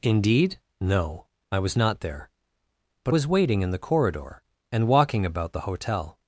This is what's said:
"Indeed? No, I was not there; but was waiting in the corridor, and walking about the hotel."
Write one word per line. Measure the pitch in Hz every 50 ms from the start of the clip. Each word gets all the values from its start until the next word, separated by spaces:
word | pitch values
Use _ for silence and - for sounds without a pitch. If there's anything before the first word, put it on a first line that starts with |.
| -
"Indeed? | 120 107 107 98 107 113 135 175 190 - - _ _ _ _
No, | 98 92 98 95 85 80 80 87 - _ _ _ _ _
I | 98 98
was | 95 95 -
not | 117 113 110 104 -
there; | - 82 73 71 - _ _ _ _ _ _ _ _ _ _ _ _ _ _ _ _
but | 139
was | 156 160 139
waiting | 147 185 196 190 135 110 98
in | 95 90
the | 90 92
corridor, | - - 160 160 135 98 80 73 69 64 - - _ _ _ _ _ _
and | - 110 113
walking | 113 131 143 151 147 - 107 98
about | 87 78 85 85 82
the | - 82
hotel." | - 101 92 - - - 110 92 80 82 - _ _